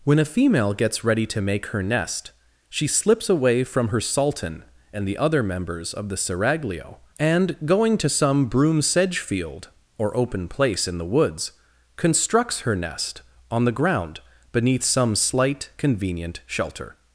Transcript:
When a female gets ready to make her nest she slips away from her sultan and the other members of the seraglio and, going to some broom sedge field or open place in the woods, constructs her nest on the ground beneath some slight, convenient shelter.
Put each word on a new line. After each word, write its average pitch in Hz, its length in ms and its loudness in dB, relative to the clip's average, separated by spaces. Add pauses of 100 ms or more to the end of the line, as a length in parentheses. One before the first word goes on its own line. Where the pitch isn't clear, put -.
When 143 140 4
a 156 80 4
female 151 480 2
gets 107 300 0
ready 113 240 2
to - 140 -4
make 101 280 -2
her 101 160 -4
nest 98 480 -4 (380)
she - 180 -4
slips - 420 2
away 127 360 4
from 120 240 0
her 107 140 0
sultan 101 600 -2 (300)
and 101 140 -4
the 98 100 -2
other 151 240 2
members 87 500 -4
of 104 180 -8
the 95 80 -6
seraglio 104 840 -4 (200)
and, 170 360 2 (100)
going 214 320 4
to 156 120 0
some 139 360 4
broom 147 360 4
sedge 180 380 0
field 82 500 -6 (280)
or 107 180 -2
open 104 340 -2
place 123 360 0
in 87 120 -6
the 85 80 -6
woods, 95 480 0 (420)
constructs 220 640 0
her 113 160 0
nest - 460 -6 (280)
on 120 160 2
the 117 120 2
ground 123 420 -2 (320)
beneath 123 320 2
some 117 340 2
slight, 135 600 0
convenient 90 680 -2
shelter. - 520 -8 (160)